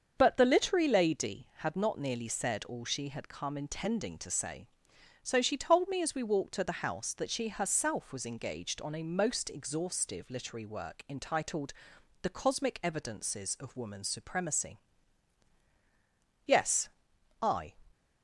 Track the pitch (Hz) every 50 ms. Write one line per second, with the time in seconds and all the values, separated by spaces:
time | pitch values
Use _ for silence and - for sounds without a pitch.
0 | _ _ _ - 262 - - - 254 247 277 415 - - - 359 320 294 226 190
1 | 180 160 160 - - 107 98 117 - - _ - - 156 - 185 208 220 - -
2 | 143 135 123 120 120 110 - - - 127 110 104 - - 123 120 117 - - -
3 | 143 143 135 143 - _ - - 151 139 143 143 143 143 - - - 202 233 214
4 | 143 95 82 80 - 92 - - - 87 73 64 - _ _ _ _ _ - -
5 | - - - _ _ - - 247 247 - 294 262 - - 339 359 359 392 381 370
6 | 330 302 - 269 247 208 214 196 - - - - 190 - 170 - - 127 87 98
7 | - - - - 165 - - - 226 220 190 - 202 - - - - 302 311 -
8 | - - - 131 - 117 120 113 - 104 78 82 90 - - - - 151 151 160
9 | 160 160 170 185 202 247 - - - - - 143 - - 143 156 175 180 - -
10 | - - 101 85 85 - 123 123 - - - 117 110 104 107 98 85 80 - -
11 | - - 143 131 - - 160 160 156 - - 160 139 139 - - - - - -
12 | _ _ _ _ - 180 - - - 269 277 - 277 247 - - - 175 165 151
13 | - - 107 90 - - - 104 98 92 - - 143 - - 131 120 104 101 98
14 | 95 - - - - - - 185 180 156 139 - - - - - _ _ _ _
15 | _ _ _ _ _ _ _ _ _ _ _ _ _ _ _ _ _ _ _ _
16 | _ _ _ _ _ _ _ _ _ - 269 165 - - - - - - _ _
17 | _ _ _ _ _ _ _ _ 113 214 135 87 78 - - - - - _ _
18 | _ _ _ _